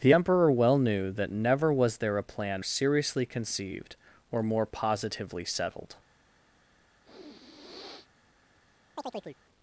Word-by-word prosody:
The 135 0 +9
Emperor 175 -1 +5
well 125 0 +5
knew 105 -7 0
that 100 0 -4
never 130 +9 +2
was 120 -5 +2
there 105 -3 -1
a 100 - -1
plan 100 -2 -6
seriously 140 +1 +1
conceived 105 -6 -7 0.4
or 115 -1 -1
more 110 0 0
positively 105 -4 -4
settled. - - -5
110 Hz, 100 wpm, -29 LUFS, 100-135 Hz, 0.4 s, The